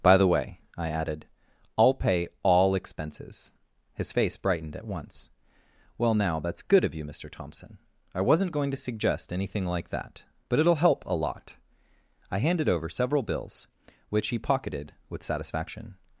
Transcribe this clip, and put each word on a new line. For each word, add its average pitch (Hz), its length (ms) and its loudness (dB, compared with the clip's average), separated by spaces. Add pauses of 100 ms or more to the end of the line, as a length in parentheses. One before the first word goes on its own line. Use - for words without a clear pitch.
"By 92 160 8
the 92 100 6
way," 80 340 0 (140)
I 82 140 -2
added. 78 380 -4 (500)
"I'll 123 160 6
pay 92 340 0 (140)
all 95 320 6
expenses." - 800 -8 (400)
His - 180 -4
face 110 240 2
brightened 80 400 -2
at 87 120 -8
once. - 420 -8 (680)
"Well, 117 200 2
now, 92 240 0
that's 85 240 -4
good 185 200 4
of 82 120 -2
you, 78 100 -6
Mister - 240 -12
Thompson. - 480 -14 (380)
I 92 60 0
wasn't 160 320 2
going 143 180 -2
to 131 60 -4
suggest 107 540 -2
anything 95 340 -4
like 87 240 -4
that, - 340 -8 (260)
but 123 80 2
it'll 160 260 2
help 165 220 2
a 90 100 0
lot." - 400 -4 (760)
I 95 80 -2
handed 156 280 0
over 82 220 0
several 127 320 0
bills, 73 460 -6 (420)
which 107 200 0
he 117 100 -2
pocketed 92 540 -2 (140)
with 85 160 -8
satisfaction. 80 760 -6 (220)